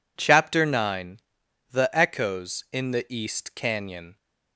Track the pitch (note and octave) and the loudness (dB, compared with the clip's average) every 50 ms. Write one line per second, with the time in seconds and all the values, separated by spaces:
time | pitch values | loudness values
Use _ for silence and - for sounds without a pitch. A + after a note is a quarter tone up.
0 | _ _ _ - - - D3 D#3 D#3+ - - E3 D#3+ D3+ C#3 A#2 G#2+ G#2 G2 F#2 | _ _ _ -4 6 6 6 6 6 4 0 2 2 2 2 0 0 -2 -4 -6
1 | F2+ F2+ F#2+ A2 _ _ _ _ _ _ _ _ _ _ B2 B2+ C3 - - D#3 | -8 -12 -16 -20 _ _ _ _ _ _ _ _ _ _ 0 0 0 2 4 2
2 | E3+ - - - A#2+ G2+ F#2+ F#2 F2+ F#2 - - - _ - C3 C3 C3 B2 A#2+ | 2 2 2 -2 -2 -2 -2 -6 -8 -10 -12 -12 -12 _ -8 -6 -4 -2 -2 -4
3 | - _ B2+ A#2 G#2+ G#2+ - - - - _ - - A#2+ A2 G#2 G2+ G2 F2+ F2 | -4 _ -8 -8 -8 -6 -8 -8 -10 -12 _ -6 -4 -2 -2 -2 -4 -8 -12 -12
4 | E2+ E2+ - _ _ _ _ _ _ _ _ | -14 -16 -20 _ _ _ _ _ _ _ _